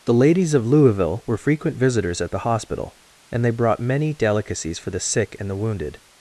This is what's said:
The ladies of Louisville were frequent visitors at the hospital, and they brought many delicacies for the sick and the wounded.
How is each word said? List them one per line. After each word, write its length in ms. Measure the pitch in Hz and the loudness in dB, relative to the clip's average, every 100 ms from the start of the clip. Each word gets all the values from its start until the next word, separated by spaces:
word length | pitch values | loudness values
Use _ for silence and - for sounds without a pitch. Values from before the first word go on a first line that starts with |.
The 80 | - | 2
ladies 400 | 120 139 175 175 | 4 6 4 2
of 120 | 147 | 2
Louisville 580 | 113 151 135 98 82 95 - | 4 6 6 4 -2 -2 -4
were 100 | |
frequent 420 | 110 - 151 165 117 | -2 0 -2 -2 0
visitors 440 | 131 117 90 87 | 0 2 -2 -4
at 120 | 87 | -4
the 80 | 95 | -4
hospital, 580 | 120 113 - - - - _ _ _ | -2 -2 -4 -8 -8 -14 _ _ _
and 120 | 117 | -2
they 80 | 120 | 0
brought 300 | 117 117 - | 2 0 0
many 320 | 120 135 156 | -2 -2 -2
delicacies 640 | 147 110 104 - - 80 85 | 0 0 0 -2 -8 -8 -8
for 140 | - | -8
the 80 | 90 | -6
sick 360 | - 123 101 - | -4 -2 -4 -6
and 100 | 98 | -8
the 80 | 98 | -4
wounded. 440 | 110 101 73 - _ _ | -4 -4 -8 -10 _ _